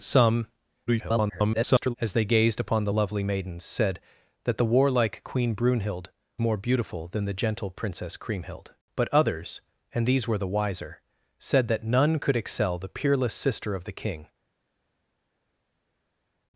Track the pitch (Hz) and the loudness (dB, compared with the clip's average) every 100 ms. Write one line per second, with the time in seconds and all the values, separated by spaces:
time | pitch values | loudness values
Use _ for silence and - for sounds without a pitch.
0 | - 135 113 117 113 _ _ _ - 117 | 4 4 6 2 -4 _ _ _ -2 -2
1 | - 117 107 - 107 110 113 127 131 120 | 0 0 0 0 0 2 2 2 2 -2
2 | 110 113 104 110 113 - 110 110 104 104 | -2 0 2 4 4 2 0 0 2 0
3 | 101 104 101 98 92 87 - - 104 92 | 0 0 0 -2 -4 -8 -6 0 0 -2
4 | _ _ _ _ - 113 113 123 139 127 | _ _ _ _ -4 0 2 4 4 2
5 | 113 - - 131 120 104 120 123 101 90 | 0 -2 -4 0 0 2 2 2 -2 -6
6 | 87 _ _ - 117 107 113 123 110 87 | -10 _ _ -2 0 0 0 0 0 -6
7 | 82 107 101 92 110 107 98 - 107 - | -4 -4 -2 -2 -2 -2 -6 -4 -6 -4
8 | 90 - - 98 82 87 - _ _ - | -6 -8 -6 -6 -6 -12 -14 _ _ -4
9 | 120 147 123 80 82 - _ _ _ 120 | 2 2 2 -2 -8 -10 _ _ _ -2
10 | 117 131 117 104 95 101 104 92 78 - | 2 2 2 -2 0 0 -2 -4 -8 -14
11 | _ _ _ _ - 139 117 113 113 123 | _ _ _ _ 0 2 2 0 2 2
12 | 147 160 - 120 - - 101 87 95 - | 2 2 0 0 0 0 0 -2 -6 -4
13 | 143 135 123 - 139 - 107 95 90 - | 0 2 0 0 0 0 -4 -6 -6 -6
14 | 113 80 78 _ _ _ _ _ _ _ | -6 -6 -12 _ _ _ _ _ _ _
15 | _ _ _ _ _ _ _ _ _ _ | _ _ _ _ _ _ _ _ _ _
16 | _ _ _ _ _ | _ _ _ _ _